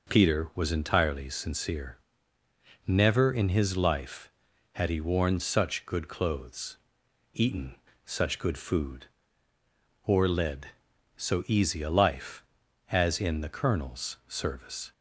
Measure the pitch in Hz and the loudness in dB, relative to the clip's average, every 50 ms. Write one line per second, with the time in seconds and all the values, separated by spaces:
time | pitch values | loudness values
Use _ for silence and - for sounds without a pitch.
0 | _ - - 110 98 82 78 78 80 - _ 92 82 71 82 80 76 - - 90 | _ 4 6 6 6 6 4 0 -4 -6 _ -4 -2 0 0 -2 0 2 2 2
1 | 82 76 71 69 67 67 - - - - 69 - - - 85 73 67 64 60 _ | 4 2 -2 -6 -8 -10 -10 -8 -8 -8 -8 -6 -4 -4 -6 -6 -8 -12 -16 _
2 | _ _ _ _ _ _ _ _ _ _ _ _ _ - - _ _ - 92 95 | _ _ _ _ _ _ _ _ _ _ _ _ _ -20 -20 _ _ 2 4 6
3 | 104 110 107 123 131 131 131 120 101 95 87 107 104 92 95 95 90 85 76 69 | 6 6 6 4 2 2 2 0 0 2 2 2 2 2 2 2 2 2 2 0
4 | 65 - - - - - _ _ _ _ _ _ _ _ _ - 87 80 82 78 | -4 -10 -14 -18 -18 -20 _ _ _ _ _ _ _ _ _ -4 -2 -2 -2 -2
5 | 78 85 90 92 90 92 95 87 - - - 107 92 82 - - - - 92 87 | -2 0 2 2 2 2 2 0 -2 0 0 0 0 0 -4 -10 -6 -4 -4 -4
6 | 80 - - - 92 85 76 67 65 65 - - - - - _ _ _ _ _ | -4 -6 -4 -2 -2 -2 -2 -4 -8 -14 -14 -12 -12 -12 -14 _ _ _ _ _
7 | _ _ _ _ _ _ _ - 117 85 - 71 65 64 - _ _ _ _ _ | _ _ _ _ _ _ _ -2 -2 -2 -2 -4 -8 -10 -14 _ _ _ _ _
8 | _ - - - 87 78 - - - 90 76 - - - 90 82 73 67 65 64 | _ -14 -2 -2 -2 -2 -2 -4 -4 -4 -4 -4 -6 -4 -4 -4 -4 -4 -10 -14
9 | - _ _ _ _ _ _ _ _ _ _ _ _ _ _ _ _ _ _ _ | -18 _ _ _ _ _ _ _ _ _ _ _ _ _ _ _ _ _ _ _
10 | _ - 101 95 95 92 87 87 85 76 71 69 71 - - _ _ _ _ _ | _ 2 4 4 4 4 2 0 0 -2 -4 -8 -12 -18 -20 _ _ _ _ _
11 | _ _ _ - - - 98 90 90 - 110 104 95 82 - 80 76 76 82 95 | _ _ _ -10 -4 -2 -2 -2 0 0 2 2 2 2 -2 -4 -4 2 4 4
12 | 101 85 69 67 - - - - _ _ _ _ _ _ _ _ _ _ - 92 | 4 4 4 -2 -14 -14 -16 -18 _ _ _ _ _ _ _ _ _ _ 0 2
13 | 87 87 82 - 104 85 80 78 78 - - - - 135 110 82 69 65 64 - | 2 2 0 0 -2 -2 -2 -2 -4 -6 -6 -2 0 0 0 0 -2 -6 -10 -10
14 | - - - _ _ _ - - - 78 67 - - - - - - - _ _ | -12 -12 -12 _ _ _ -10 -4 -4 -4 -6 -6 -14 -14 -12 -12 -12 -14 _ _